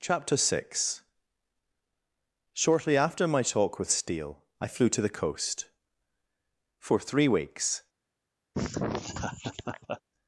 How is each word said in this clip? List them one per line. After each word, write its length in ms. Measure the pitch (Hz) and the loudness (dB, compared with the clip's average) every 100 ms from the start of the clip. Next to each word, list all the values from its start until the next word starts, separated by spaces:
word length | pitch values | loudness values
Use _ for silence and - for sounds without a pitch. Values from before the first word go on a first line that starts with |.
CHAPTER 320 | - 175 - | 0 -2 2
six 680 | 139 - - - - - - _ _ _ _ _ _ _ _ _ _ _ _ _ _ _ | 2 2 0 -2 -4 -4 -6 _ _ _ _ _ _ _ _ _ _ _ _ _ _ _
Shortly 440 | - - 160 156 139 | 0 2 4 4 4
after 300 | 156 - 175 | 2 2 2
my 160 | 143 | 2
talk 340 | 117 110 98 - | 2 2 2 0
with 140 | 95 | -2
Steele, 520 | - - 82 73 76 _ _ | -2 -2 -6 -6 -12 _ _
I 80 | 92 | -10
flew 220 | - 117 | 2 2
to 120 | - | 4
the 120 | 104 | -2
Coast. 560 | - 82 71 - - - _ _ _ _ _ _ _ _ _ _ _ | 0 -4 -2 -6 -6 -10 _ _ _ _ _ _ _ _ _ _ _
For 200 | - 110 | 0 0
three 280 | - 139 147 | 2 2 4
weeks 560 | 95 73 - - - _ _ _ _ _ _ _ - - - - - - - - - 120 - - - - - _ _ | 4 0 -6 -4 -4 _ _ _ _ _ _ _ -6 -6 -4 -4 -4 -8 -6 -6 -6 -10 -10 -12 -12 -10 -10 _ _